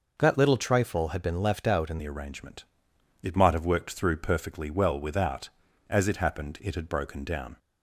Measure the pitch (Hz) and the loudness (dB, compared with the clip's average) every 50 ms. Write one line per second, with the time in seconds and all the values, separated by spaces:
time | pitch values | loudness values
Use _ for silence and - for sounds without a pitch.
0 | _ _ _ - 156 139 - 135 139 143 135 117 - - 123 123 120 - - 85 | _ _ _ 2 2 4 6 6 6 6 4 2 2 2 2 2 2 0 -2 -2
1 | 80 78 - 92 - 87 82 87 101 107 101 - - 117 104 87 80 78 82 78 | -2 -2 -4 -4 -2 -2 -2 0 0 0 0 0 0 2 2 2 0 -2 -6 -6
2 | 76 73 71 71 71 71 67 - - - - - - _ _ _ _ _ _ _ | -6 -8 -8 -8 -10 -10 -12 -12 -14 -16 -18 -18 -20 _ _ _ _ _ _ _
3 | _ _ _ _ - 95 82 98 95 87 82 82 78 87 87 82 - - - - | _ _ _ _ -8 -2 4 6 6 6 6 4 2 2 2 2 0 -6 -8 0
4 | - 90 80 78 - - 87 80 - - - - 78 76 76 95 101 87 73 71 | 0 0 0 0 0 0 0 0 0 -8 -10 -8 -8 -4 0 2 2 2 2 0
5 | 73 76 73 98 95 78 65 - - - _ _ _ _ _ _ _ - - 104 | -4 -4 -2 0 0 0 -2 -6 -12 -16 _ _ _ _ _ _ _ 0 0 2
6 | 92 104 98 - 92 78 - - 76 73 76 - - 98 78 85 80 - - 73 | 2 2 -2 0 -2 -2 -2 -2 -10 -10 -10 -8 -8 -6 -6 -6 -6 -4 -4 -4
7 | 71 - - 73 71 71 85 71 64 62 - _ _ _ _ _ | -4 -6 -8 -10 -6 -6 -6 -6 -6 -12 -16 _ _ _ _ _